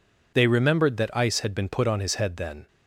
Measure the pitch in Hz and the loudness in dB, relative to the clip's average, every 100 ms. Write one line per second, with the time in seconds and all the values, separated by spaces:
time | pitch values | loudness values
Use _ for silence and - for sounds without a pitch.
0 | _ _ _ 131 120 120 135 160 156 110 | _ _ _ 2 4 4 4 2 2 0
1 | 110 117 120 - 113 101 98 - 117 104 | -4 0 -2 -2 -4 -4 -4 0 0 0
2 | 95 - 104 87 82 73 - _ | -4 -2 -4 -4 -10 -10 -18 _